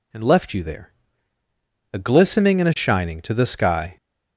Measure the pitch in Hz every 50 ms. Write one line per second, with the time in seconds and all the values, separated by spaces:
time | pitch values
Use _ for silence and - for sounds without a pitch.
0 | _ _ - 110 110 123 165 185 - - - 98 82 80 76 - - _ _ _
1 | _ _ _ _ _ _ _ _ _ _ _ _ _ _ _ _ _ _ - 98
2 | 92 120 123 156 190 180 - 220 202 196 190 185 175 170 160 - - - 107 92
3 | 87 85 80 80 - - 110 113 127 - - - 107 90 85 80 82 90 - _
4 | _ _ _ _ _ _ _